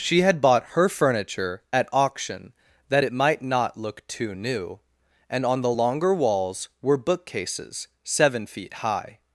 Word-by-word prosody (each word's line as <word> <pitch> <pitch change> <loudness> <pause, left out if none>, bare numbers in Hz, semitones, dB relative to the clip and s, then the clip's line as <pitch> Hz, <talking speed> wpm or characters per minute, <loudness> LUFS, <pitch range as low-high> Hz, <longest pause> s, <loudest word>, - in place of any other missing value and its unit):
She 170 +2 +5
had 185 -5 +4
bought 125 -2 +5
her 175 +3 +4
furniture 100 - -1
at 130 -1 +2
auction 135 0 -1 0.4
that 140 0 +4
it 130 - -1
might 140 +3 +2
not 130 -2 -1
look 110 -1 -10
too 115 -5 -6
new, 110 +8 -6 0.5
and 125 0 -3
on 130 +1 +1
the 120 -1 +1
longer 125 +11 +2
walls 95 - 0
were 140 +2 +3
bookcases 180 +7 -4 0.2
seven 120 -8 +3
feet - - -13
high. - - -4
130 Hz, 155 wpm, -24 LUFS, 115-145 Hz, 0.5 s, She